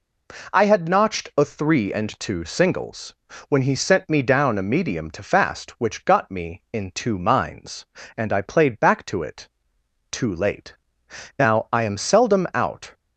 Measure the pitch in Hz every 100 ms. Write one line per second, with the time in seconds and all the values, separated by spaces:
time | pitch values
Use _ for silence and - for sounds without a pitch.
0 | _ _ _ - - - 202 208 165 190
1 | 220 - - - 147 - 151 156 101 104
2 | 107 - - 90 82 - 180 71 60 -
3 | - _ _ - - 139 135 131 - 190
4 | - 151 127 131 143 104 95 147 165 80
5 | 80 - 101 185 82 - - - 113 -
6 | - 190 - 95 82 85 _ 113 95 -
7 | 123 98 92 127 80 - - - - -
8 | - - 110 101 101 170 147 107 165 214
9 | - 95 71 - - _ _ _ _ _
10 | _ - 123 85 101 - - _ _ _
11 | _ - - - 135 110 - 117 110 101
12 | - 208 240 196 175 123 90 57 - _
13 | _